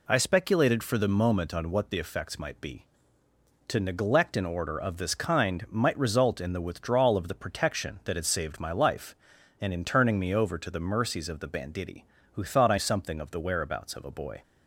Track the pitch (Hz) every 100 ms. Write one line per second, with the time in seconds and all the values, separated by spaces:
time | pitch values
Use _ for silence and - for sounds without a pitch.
0 | - 127 - 185 - 180 135 117 - 117
1 | 101 101 117 101 82 85 82 98 101 92
2 | 76 87 76 - 73 - 76 64 _ _
3 | _ _ _ _ _ _ - 117 95 87
4 | 104 143 170 110 90 87 78 78 95 85
5 | 87 - - 160 101 90 101 110 139 -
6 | 127 113 127 - 90 90 87 85 - 123
7 | 131 101 87 - 90 - - - 76 71
8 | - 85 82 98 80 - 82 90 143 -
9 | - - _ - _ _ 101 87 87 131
10 | 120 104 90 104 104 85 - 85 87 107
11 | 117 90 73 76 76 82 69 80 90 90
12 | _ _ _ - 92 139 120 98 - 104
13 | - 78 73 85 82 87 76 65 - -
14 | 69 73 73 50 _ _